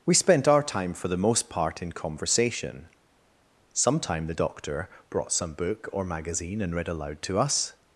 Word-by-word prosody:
We 175 Hz, -, +4 dB
spent 170 Hz, -6 st, +7 dB
our 145 Hz, -1 st, +8 dB
time 95 Hz, -11 st, -4 dB
for 95 Hz, -, -5 dB
the 90 Hz, -, -1 dB
most 110 Hz, +5 st, +3 dB
part -, -, -3 dB
in 85 Hz, -, -7 dB
conversation; 85 Hz, +10 st, -1 dB, 0.8 s
sometime 80 Hz, -1 st, +1 dB
the 85 Hz, -, -5 dB
doctor 80 Hz, -, -4 dB, 0.2 s
brought -, -, -3 dB
some 85 Hz, -3 st, +1 dB
book 100 Hz, +8 st, -5 dB
or 95 Hz, -, -2 dB
magazine 85 Hz, +3 st, -4 dB
and 90 Hz, -5 st, -3 dB
read 85 Hz, -1 st, -3 dB
aloud 75 Hz, -3 st, -7 dB
to -, -, -2 dB
us. -, -, +3 dB
90 Hz, 175 wpm, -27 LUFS, 80-110 Hz, 0.8 s, our